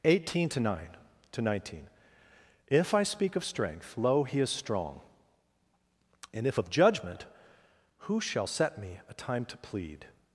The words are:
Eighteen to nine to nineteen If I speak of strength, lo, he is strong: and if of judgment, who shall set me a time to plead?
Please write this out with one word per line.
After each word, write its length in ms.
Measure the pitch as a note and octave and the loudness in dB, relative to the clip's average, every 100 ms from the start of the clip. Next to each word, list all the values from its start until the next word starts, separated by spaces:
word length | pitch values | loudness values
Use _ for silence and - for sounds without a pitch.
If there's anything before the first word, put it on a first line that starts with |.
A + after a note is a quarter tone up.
Eighteen 460 | D#3+ E3+ D#3+ F3 E3+ | 6 4 2 0 0
to 120 | C3+ | 2
nine 260 | A2+ F2 D#2+ - - _ _ | 0 -2 -8 -18 -20 _ _
to 100 | - | -2
nineteen 460 | A2+ G2+ - D#2+ C#2+ _ _ _ _ - _ _ _ | 0 0 -4 -14 -16 _ _ _ _ -20 _ _ _
If 260 | C#3+ F3 | 4 6
I 100 | G#3 | 2
speak 320 | G3+ - G3 F#3 | 2 0 0 0
of 80 | |
strength, 540 | - - G2 D#2+ - - | -4 -2 -2 -4 -10 0
lo, 260 | B2 C#3+ | 4 4
he 160 | C3 C#3 | 2 0
is 100 | C3 | 0
strong: 520 | - - G2+ D#2 C#2 - _ _ _ _ _ _ _ _ _ _ _ - | -2 -2 -2 -2 -10 -20 _ _ _ _ _ _ _ _ _ _ _ -12
and 160 | A2 B2+ | -2 0
if 100 | A#2+ | 0
of 140 | F2 | 0
judgment, 560 | C3+ G3 G#3+ F2+ F2 - - - - _ _ _ _ - | 6 6 4 -8 -12 -16 -20 -20 -20 _ _ _ _ -4
who 140 | A3 | -4
shall 260 | - A#2 | -2 -2
set 340 | G2 - D#3 - | -2 0 0 0
me 220 | F#2+ F#2 - | -12 -14 -18
a 60 | |
time 320 | - - B2 A#2+ | -12 -4 -4 -4
to 100 | - | -10
plead? 520 | - G#2 E2 D2+ - _ _ | -8 -6 -6 -12 -20 _ _